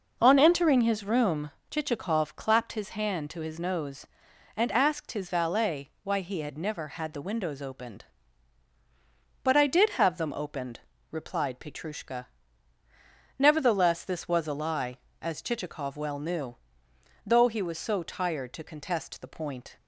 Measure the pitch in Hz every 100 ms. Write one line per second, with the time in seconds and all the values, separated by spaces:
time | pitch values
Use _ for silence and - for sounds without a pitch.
0 | _ _ 240 277 311 349 339 254 226 214
1 | 202 240 226 151 151 _ _ 302 302 220
2 | - 156 156 - - 220 - 226 202 208
3 | 214 180 147 175 160 160 175 180 147 135
4 | - _ _ _ - - 233 220 285 294
5 | - 214 185 175 165 196 214 143 139 _
6 | 196 196 175 190 147 143 190 202 151 -
7 | 160 147 165 226 180 139 139 131 123 104
8 | - _ _ _ _ _ _ _ _ _
9 | _ _ _ _ 262 277 294 339 427 -
10 | 196 165 160 - 151 139 127 117 _ _
11 | _ 160 156 175 143 123 156 - 160 147
12 | - 127 127 _ _ _ _ _ _ _
13 | - _ _ - 277 302 254 202 175 165
14 | - 180 - 170 156 143 156 156 127 127
15 | _ _ 170 156 - 233 175 - 139 143
16 | 147 143 151 175 127 120 _ _ _ _
17 | _ _ - 240 240 214 175 165 - 202
18 | 160 - 180 156 123 - - 156 - 170
19 | - - - - 151 131 - -